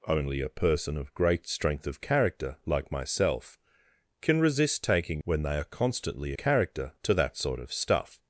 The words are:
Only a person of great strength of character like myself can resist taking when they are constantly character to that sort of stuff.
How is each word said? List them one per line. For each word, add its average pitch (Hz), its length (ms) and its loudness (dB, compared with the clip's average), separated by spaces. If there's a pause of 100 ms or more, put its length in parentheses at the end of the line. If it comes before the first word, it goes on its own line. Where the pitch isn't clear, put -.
Only 69 340 0
a 67 80 -4
person 78 480 0
of 71 160 -8
great 87 340 2
strength - 380 -2
of 71 160 -6
character 98 640 0
like 73 260 -2
myself - 640 -2 (640)
can 160 180 2
resist 151 440 2
taking 87 400 0
when 80 200 0
they 73 140 -2
are 71 80 -2
constantly - 720 -4
character 110 640 0
to 101 120 2
that 76 220 2
sort 64 240 -4
of 62 120 -12
stuff. - 460 -2 (120)